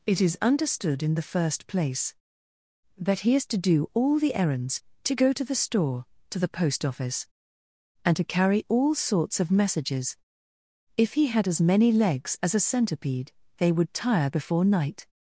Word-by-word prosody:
It 200 -4 +1
is 180 -3 +2
understood, 225 - +1
in 155 +1 +1
the 165 - -1
first 165 -1 -2
place, 150 -9 -2 0.8
that 195 +1 -1
he 235 +6 +3
is 275 - +1
to 225 - -2
do 170 -5 +2
all 275 +6 +2
the 300 -3 +1
errands, 135 - -1 0.2
to 275 - 0
go 260 +1 +4
to 275 - -4
the 275 +1 -4
store, 145 - 0 0.3
to 190 - -4
the 180 - +1
post 165 -5 -2
office, 130 -2 -4 0.8
and 170 -2 +3
to 180 - 0
carry 190 +5 +1
all 270 +7 +2
sorts 195 - 0
of 185 -1 -1
messages. 155 -10 0 0.8
If 225 -1 +2
he 300 0 +3
had 225 -5 0
as 175 -2 0
many 200 +7 +5
legs 200 - +1
as 180 +3 0
a - - +4
centipede, 155 - -1 0.3
they 175 -1 +3
would 170 0 0
tire 205 - +1
before 165 +5 -1
night. 180 -8 0
185 Hz, 175 wpm, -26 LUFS, 155-225 Hz, 0.8 s, many